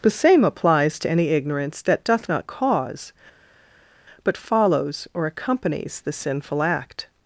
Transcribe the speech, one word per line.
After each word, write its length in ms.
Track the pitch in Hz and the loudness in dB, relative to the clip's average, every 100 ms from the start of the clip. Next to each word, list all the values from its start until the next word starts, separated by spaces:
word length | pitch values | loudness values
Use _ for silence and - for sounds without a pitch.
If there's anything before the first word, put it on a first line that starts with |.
The 60 | 220 | 2
same 340 | - 320 359 | 4 6 6
applies 540 | 190 - 175 156 151 - | 4 2 2 4 2 -2
to 120 | - | -2
any 200 | 165 160 | 0 2
ignorance 520 | 151 139 143 143 - | 0 0 -4 -6 -4
that 220 | - 165 | 0 0
doth 240 | - 226 - | 2 0 0
not 220 | 156 - | -4 -4
cause, 640 | - 269 175 131 135 - _ - _ _ _ _ _ _ _ - - | -4 0 0 -2 -10 -16 _ -20 _ _ _ _ _ _ _ -20 -4
but 140 | - - | -4 -4
follows 680 | - 226 208 143 143 147 - | -2 2 4 2 -2 -8 -10
or 140 | 175 160 | -6 -6
accompanies 760 | - - 254 170 147 - - | -4 -4 -2 -2 -4 -8 -8
the 80 | - | -10
sinful 500 | 151 147 139 - 147 | -6 -4 -6 -4 -2
act. 460 | 160 151 120 - - _ | 0 -2 -6 -16 -18 _